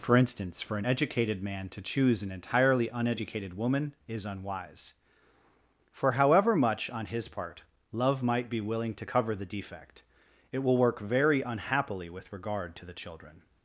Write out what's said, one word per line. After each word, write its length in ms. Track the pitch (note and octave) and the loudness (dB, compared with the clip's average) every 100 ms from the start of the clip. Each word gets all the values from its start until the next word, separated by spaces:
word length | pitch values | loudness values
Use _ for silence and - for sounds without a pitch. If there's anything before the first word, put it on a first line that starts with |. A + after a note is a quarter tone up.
For 160 | - B2 | 6 6
instance, 440 | B2+ - F#2+ - | 6 0 -6 -6
for 160 | - G#2 | -6 -2
an 100 | |
educated 580 | A2 B2+ D3+ - A2 G2+ | 0 0 0 0 0 -2
man 260 | G2 G2 F#2+ | -4 -6 -8
to 120 | - | -10
choose 400 | F#2+ C#3 C3 A2 | -4 2 4 4
an 80 | G2 | 0
entirely 580 | F#2 - B2 C3 B2+ A2+ | -8 0 4 4 4 0
uneducated 680 | A#2+ A#2+ A2+ A2 A2 F#2+ | 0 -2 -2 -4 -6 -8
woman, 400 | F2+ A#2+ C#3 D3 - - | -4 0 0 -2 -8 -10
is 180 | A2+ | -6
unwise; 720 | G2+ G2 G2 F#2+ E2+ D#2 - _ _ _ _ _ _ _ _ _ _ | -6 -6 -6 -8 -8 -14 -16 _ _ _ _ _ _ _ _ _ _
for 200 | - C3+ | 0 0
however 420 | B2 C#3 E3+ G#3 | 4 6 6 6
much 340 | G3 A#2+ G#2+ - | 4 2 0 -6
on 180 | A#2+ G#2 | -6 -6
his 200 | A#2 A2 | -6 -6
part 380 | - F2 D#2+ _ _ _ | -8 -10 -12 _ _ _
love 320 | A2 C3 C3+ | 0 0 2
might 260 | A#2+ B2 B2 | 0 0 -2
be 120 | A2+ | -4
willing 340 | G#2 A2+ A2+ | -2 -2 -4
to 100 | G#2+ | -6
cover 340 | - B2 A2+ | 0 0 0
the 100 | G2+ | -4
defect, 580 | F#2+ G#2 - E2 D#2 - _ _ _ _ _ | -4 -8 -8 -14 -18 -20 _ _ _ _ _
it 80 | C3 | -2
will 160 | C3+ | 4
work 240 | B2+ B2 A#2 | 6 4 2
very 420 | G#2 B2+ D3+ C#3+ | -2 2 4 2
unhappily 680 | B2 A2 - C3+ - G2 E2+ | 0 -6 0 0 0 -6 -8
with 240 | F2+ - | -12 -12
regard 420 | G2 G#2+ G#2 F2 | -10 -4 -4 -4
to 100 | E2 | -10
the 80 | F2 | -14
children." 480 | F2 F2+ E2 D#2 D#2+ _ _ | -12 -12 -14 -18 -20 _ _